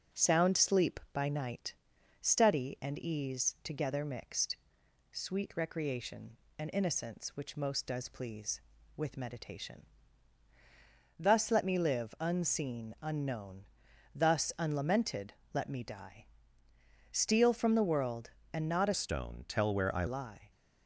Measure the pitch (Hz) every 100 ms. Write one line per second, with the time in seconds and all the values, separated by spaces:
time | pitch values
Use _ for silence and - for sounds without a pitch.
0 | _ - - 165 180 185 - 196 180 -
1 | - 143 143 147 127 - - - _ _
2 | _ _ - - 220 160 127 - 143 147
3 | 165 151 135 127 - - - 143 139 143
4 | 147 123 - - - - _ _ _ _
5 | _ - - 190 202 - 160 165 151 123
6 | - 110 110 117 _ - 156 196 185 -
7 | 117 - - - 143 - 143 139 - 127
8 | - - 123 107 104 - - - - -
9 | 151 - 123 120 - 90 - - - -
10 | _ _ _ _ _ - - - - _
11 | _ - 170 220 - 220 190 180 165 123
12 | 113 - 165 180 170 - 139 120 113 -
13 | 156 156 139 117 98 95 98 _ _ -
14 | _ 139 160 160 - - 160 147 147 208
15 | 226 101 101 - _ 147 - 135 117 101
16 | 95 110 - - - _ _ - - -
17 | - - - 220 240 226 226 226 196 151
18 | 127 117 113 - - 156 156 170 202 196
19 | - 69 60 58 - - 107 101 95 90
20 | 90 131 123 98 - _ _ _